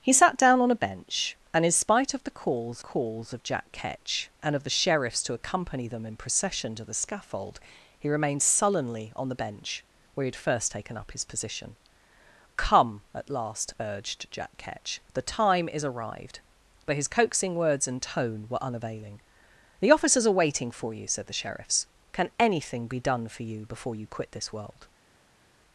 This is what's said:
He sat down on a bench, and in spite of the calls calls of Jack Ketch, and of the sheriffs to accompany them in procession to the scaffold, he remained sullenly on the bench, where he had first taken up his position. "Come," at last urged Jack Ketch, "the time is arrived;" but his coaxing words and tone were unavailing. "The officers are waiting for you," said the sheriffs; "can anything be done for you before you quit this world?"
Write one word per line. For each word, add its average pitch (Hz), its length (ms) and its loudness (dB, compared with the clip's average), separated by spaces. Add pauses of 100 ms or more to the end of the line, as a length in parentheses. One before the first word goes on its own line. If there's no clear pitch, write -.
He 262 100 6
sat 349 220 8
down 254 260 8
on 247 100 6
a 226 100 2
bench, - 560 -4 (160)
and 165 100 4
in 170 80 6
spite 240 440 4
of 262 80 -8
the - 80 -6
calls 120 520 -4
calls 113 540 -4
of - 80 -10
Jack - 300 -4
Ketch, - 580 -6 (140)
and 151 100 0
of 143 120 -2
the 131 40 -6
sheriffs 147 540 2
to 139 100 -4
accompany 135 540 -4
them 113 180 -8
in 110 120 -10
procession - 580 -2
to 110 80 -10
the 104 100 -10
scaffold, - 680 -8 (360)
he 147 120 -2
remained 147 340 0
sullenly 120 720 2
on 131 140 -4
the 127 60 -4
bench, - 500 -8 (280)
where 139 120 -2
he - 20 0
had 123 80 -4
first - 380 0
taken 110 240 -8
up - 160 -12
his - 100 -8
position. - 540 -8 (800)
"Come," 120 460 4 (120)
at - 140 -8
last 120 500 -6
urged 104 520 -8
Jack - 260 -10
Ketch, - 460 -10 (100)
"the - 80 0
time 180 480 2
is 151 160 -4
arrived;" 120 560 -8 (460)
but 143 100 0
his 143 120 -2
coaxing 202 460 2
words 160 320 2
and 127 160 -4
tone 110 460 -4
were 123 160 -2
unavailing. 113 560 -8 (600)
"The 220 120 8
officers 285 340 6
are 214 60 6
waiting 151 400 2
for 113 220 -6
you," 107 140 -10
said - 180 -4
the - 100 -8
sheriffs; - 520 -4 (260)
"can - 160 0 (100)
anything 147 480 2
be 127 120 -4
done 120 280 0
for - 140 -12
you 110 240 -8
before - 300 -8
you 107 100 -8
quit - 260 -8
this - 180 -8
world?" - 380 -12 (880)